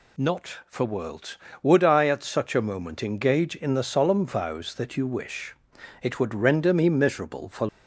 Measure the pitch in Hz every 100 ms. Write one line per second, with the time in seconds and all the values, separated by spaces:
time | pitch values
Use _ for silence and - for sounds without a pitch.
0 | _ - 139 180 - - - - 120 101
1 | 80 78 - - - - 135 175 175 151
2 | 147 143 - 151 - 131 107 95 85 80
3 | 107 104 131 147 165 - 147 131 127 143
4 | 156 196 165 113 82 80 - - 123 -
5 | 131 120 - - - - _ - - -
6 | 127 - 117 107 120 156 170 180 170 147
7 | 139 - 85 67 - - 107 _